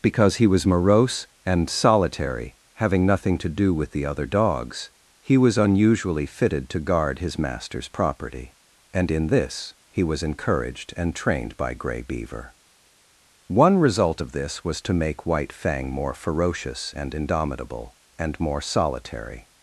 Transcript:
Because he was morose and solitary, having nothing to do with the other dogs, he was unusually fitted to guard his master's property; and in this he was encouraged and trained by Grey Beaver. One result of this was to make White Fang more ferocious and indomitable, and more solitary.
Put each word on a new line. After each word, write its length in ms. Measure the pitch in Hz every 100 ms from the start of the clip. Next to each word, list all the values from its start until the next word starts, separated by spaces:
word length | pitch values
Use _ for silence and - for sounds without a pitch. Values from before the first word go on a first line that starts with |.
Because 360 | 110 107 101 -
he 100 | 110
was 180 | 92
morose 600 | 98 87 92 107 127 - - _
and 240 | - 87 80
solitary, 840 | - 123 107 85 - 67 60 58 _ _
having 300 | - 110 92
nothing 320 | 95 95 98 85
to 120 | 87
do 240 | 78 98
with 180 | 80 76
the 140 | 73
other 200 | 71 73
dogs, 640 | 67 101 110 71 62 - - _ _ _
he 160 | - 135
was 220 | 127 107
unusually 680 | 104 98 107 110 95 76
fitted 440 | 71 - 117 73 67
to 100 | 87
guard 400 | 76 85 76 65
his 180 | 87 -
master's 500 | 71 58 - - -
property; 680 | - 87 69 - 62 62 _ _ _ _
and 180 | 92 87
in 160 | 80 80
this 480 | 135 67 - - - _
he 120 | -
was 200 | 82 76
encouraged 680 | 80 73 - 78 60 65 - -
and 180 | 85
trained 400 | 82 - 73 57
by 200 | - 62
Grey 260 | 62 65 58
Beaver. 540 | 60 62 55 58 60 _ _ _ _ _ _ _ _ _ -
One 300 | 95 170 196
result 440 | 147 101 87 78
of 120 | 67
this 320 | 71 69 -
was 180 | 85 80
to 100 | -
make 340 | 90 78 76 -
White 240 | 80 71
Fang 400 | - 92 69 65
more 220 | 67 69
ferocious 800 | - - 78 87 82 - 60 -
and 180 | 71 71
indomitable, 840 | 76 76 82 76 64 64 58 58 _ _ -
and 220 | 80 76
more 220 | 78 73
solitary. 880 | - - 80 64 - 58 55 58 - _